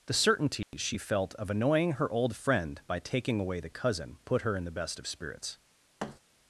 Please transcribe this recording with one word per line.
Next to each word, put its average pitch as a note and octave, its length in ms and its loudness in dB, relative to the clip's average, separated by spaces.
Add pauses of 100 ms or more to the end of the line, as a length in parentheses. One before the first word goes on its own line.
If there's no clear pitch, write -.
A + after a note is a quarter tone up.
The C3 60 0
certainty - 640 2
she - 200 -4
felt F#2+ 380 0
of G2+ 160 -6
annoying D3+ 420 4
her B2+ 160 0
old A#2 260 2
friend E2+ 520 0
by F2+ 120 -2
taking A#2+ 400 -2
away F#2 200 -2
the E2+ 100 -8
cousin," E2 560 -2
put B2+ 160 2
her A2 140 0
in F#2 80 -2
the E2+ 80 -6
best E2 260 -4
of - 80 -16
spirits. - 540 -8 (920)